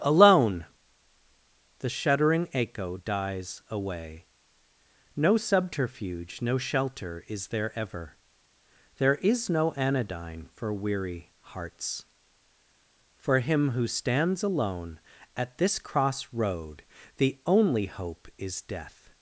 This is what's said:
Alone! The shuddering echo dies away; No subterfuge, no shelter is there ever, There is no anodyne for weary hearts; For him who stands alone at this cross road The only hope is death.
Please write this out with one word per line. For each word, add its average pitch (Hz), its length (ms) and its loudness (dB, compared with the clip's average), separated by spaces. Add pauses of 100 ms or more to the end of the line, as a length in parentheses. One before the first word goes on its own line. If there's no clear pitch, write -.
Alone! 147 600 8 (1120)
The 127 100 -4
shuddering 156 640 2
echo 98 440 -2
dies 95 760 -4
away; 85 580 -8 (880)
No 160 180 4
subterfuge, 123 1040 -2
no 120 160 0
shelter 127 720 -4
is 104 220 -8
there 110 280 -4
ever, 92 380 -8 (840)
There 135 180 4
is 233 340 0
no 160 260 2
anodyne 90 760 -4
for 110 200 -6
weary 95 680 -4
hearts; - 640 -10 (1120)
For 131 240 2
him 147 300 0
who 120 160 -2
stands 160 540 -2
alone 95 600 -4 (340)
at 123 220 -6
this 190 220 -2
cross - 520 -2
road 87 540 -4 (320)
The 135 260 0
only 170 420 4
hope 90 420 -10 (100)
is 95 240 -8
death. - 480 -14 (120)